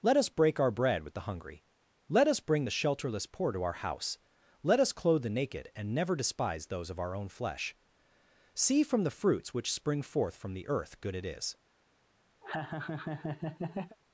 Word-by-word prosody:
Let 250 +6 +7
us 275 - +6
break 155 -1 +4
our 130 -3 +5
bread 120 -7 +2
with 75 - -13
the - - -9
hungry, 90 -6 -9 0.5
let 265 +7 +7
us 295 - +5
bring 150 -3 +2
the 130 - -2
shelterless 140 -8 0
poor - - -2
to 90 -1 -4
our 85 -3 -3
house; - - -2 0.5
let 210 - +6
us 270 - +6
clothe 165 -5 +3
the 115 - -2
naked, 130 +5 -3
and 105 +1 -5
never 180 +6 +2
despise 80 - -1
those 90 -2 -6
of 95 0 -9
our 90 +1 -3
own 100 +1 -6
flesh. 95 - -5 0.8
See 275 +4 +6
from 255 -8 +3
the 150 - -2
fruits 200 - +2
which 120 -2 0
spring 145 -1 0
forth 135 - -1
from 95 - -9
the 95 -2 -10
earth - - -3
good 100 -2 -5
it 90 - -7
is. - - -4
130 Hz, 185 wpm, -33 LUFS, -, 0.8 s, Let